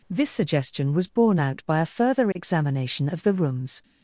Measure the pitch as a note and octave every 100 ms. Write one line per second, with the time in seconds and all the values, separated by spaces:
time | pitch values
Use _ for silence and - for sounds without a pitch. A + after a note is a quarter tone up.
0 | _ F#3 D4 - E3+ D3 C3 - C#3 D#3
1 | F3+ - A3+ F3+ C#3 C3+ - D#3 E3 -
2 | A#3+ C4 A3 F3+ - E3 D3 C3+ B2+ -
3 | C#3 E3 G#3 F#3+ D3+ B2+ B2+ - _ _